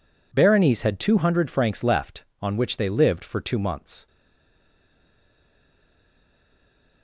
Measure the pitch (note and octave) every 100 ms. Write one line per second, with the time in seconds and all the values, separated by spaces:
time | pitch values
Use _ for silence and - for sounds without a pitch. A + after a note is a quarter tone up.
0 | _ _ _ C3 F#3 G#3+ E3+ A#2 A2+ G2+
1 | - A3 E3+ E3+ D3+ - A#2 G2 A#2+ F2+
2 | - - _ _ G2+ G#2 B2 - G2+ G#2+
3 | C#3+ E2 - G#2 - A2+ G2 D2+ - -
4 | - _ _ _ _ _ _ _ _ _
5 | _ _ _ _ _ _ _ _ _ _
6 | _ _ _ _ _ _ _ _ _ _